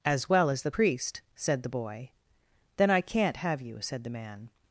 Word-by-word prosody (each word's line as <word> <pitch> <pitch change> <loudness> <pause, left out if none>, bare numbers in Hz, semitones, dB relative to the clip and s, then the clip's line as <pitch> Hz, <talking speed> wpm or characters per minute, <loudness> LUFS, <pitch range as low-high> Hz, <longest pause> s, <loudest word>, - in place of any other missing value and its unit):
'As 145 -1 +1
well 185 -4 +6
as 135 -2 -1
the 150 - -3
priest,' 195 - +1
said 140 -5 -1
the 125 - -6
boy. 120 0 -8 0.7
Then 200 0 +6
I 185 -1 +6
can't 200 +1 0
have 160 -6 -2
you,' 115 -3 -12
said 130 +2 -5
the 120 - -9
man. 110 -1 -11
135 Hz, 205 wpm, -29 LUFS, 120-180 Hz, 0.7 s, well